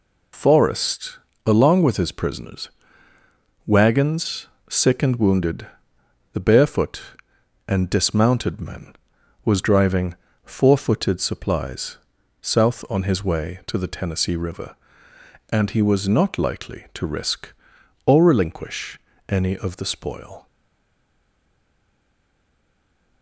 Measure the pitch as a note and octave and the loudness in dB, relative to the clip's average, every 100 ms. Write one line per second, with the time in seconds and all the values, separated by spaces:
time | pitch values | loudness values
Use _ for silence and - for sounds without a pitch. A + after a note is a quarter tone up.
0 | _ _ _ - C#3 D3+ F2 - - - | _ _ _ -2 4 4 4 0 -6 -8
1 | - - _ _ - A2 C#3 F#3 D#3 G#2+ | -12 -18 _ _ 0 4 4 4 2 0
2 | E2+ - D2 B1+ A1+ - - _ _ _ | -4 -4 -6 -6 -14 -14 -18 _ _ _
3 | _ _ _ _ _ _ - G#2 A2 A#2+ | _ _ _ _ _ _ 2 4 4 4
4 | D3 D#3+ - - - _ _ - B2+ B2+ | 0 -2 -8 -12 -16 _ _ 0 0 2
5 | C3+ A#2+ G#2 F#2+ E2+ - - _ _ _ | 0 2 2 2 0 -6 -14 _ _ _
6 | _ _ _ - F#2 A2+ D3 - D2+ - | _ _ _ -4 4 4 4 0 -4 -6
7 | - - _ _ _ _ - G2 F2+ G2 | -20 -20 _ _ _ _ -4 -2 0 0
8 | - G#2+ A2+ B2+ F#2 E2 F#2 - - _ | 0 2 2 2 -4 -6 -12 -12 -18 _
9 | _ _ _ _ - G2 - G2 G2 F#2 | _ _ _ _ 0 0 2 4 4 2
10 | F2+ - _ _ - - C3 C#3 - A2 | -4 -8 _ _ -20 2 4 4 2 -2
11 | - F2 - - - E2 C2+ C2 - - | -2 -2 -4 -6 -4 -4 -4 -10 -12 -14
12 | _ _ _ _ - A#2 A2+ - - G2+ | _ _ _ _ -2 2 2 0 -6 -4
13 | F#2 F#2 G2 E2 E2 F2 - G2+ F2+ - | -2 -2 -2 -2 -4 -10 -6 -4 -4 -6
14 | F2 D#2 - E2+ E2+ D#2+ - - _ _ | -6 -4 -4 -2 -4 -8 -14 -16 _ _
15 | _ - - - _ A2 G2+ A2 G#2 G2 | _ -20 -20 -20 _ -2 0 2 2 2
16 | G2 A#2 F#3+ - C#2 D2+ - - - - | 2 2 0 -2 -4 -4 -12 -16 -16 -8
17 | D#2+ D2+ - - - _ _ _ _ _ | -6 -6 -6 -8 -10 _ _ _ _ _
18 | - C#3+ E3+ B2 E2 - - - - - | 4 6 6 4 0 -4 -12 -12 -12 -16
19 | _ _ - G2 F#2 F#2+ F#2+ F2 F#2 - | _ _ -4 0 0 -2 -6 -6 -10 -8
20 | - - - - _ _ _ _ _ _ | -10 -10 -16 -20 _ _ _ _ _ _
21 | _ _ _ _ _ _ _ _ _ _ | _ _ _ _ _ _ _ _ _ _
22 | _ _ _ _ _ _ _ _ _ _ | _ _ _ _ _ _ _ _ _ _
23 | _ _ | _ _